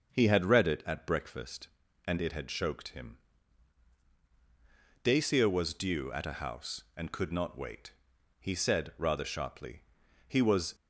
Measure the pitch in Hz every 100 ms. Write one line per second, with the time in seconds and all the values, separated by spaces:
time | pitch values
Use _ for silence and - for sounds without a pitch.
0 | _ - 110 104 92 120 85 76 - 76
1 | - 80 - 65 58 - - _ _ _
2 | - 85 82 76 67 - 85 71 - 69
3 | 60 60 _ _ _ _ _ _ _ _
4 | _ _ _ _ _ _ _ _ _ _
5 | 120 143 - 143 107 90 85 - 92 80
6 | 65 65 76 69 65 60 - - - -
7 | 82 - 87 87 87 62 64 55 - _
8 | _ _ _ _ - 90 - 92 73 -
9 | 80 71 69 - 65 - 62 - _ _
10 | _ _ _ 131 113 98 82 -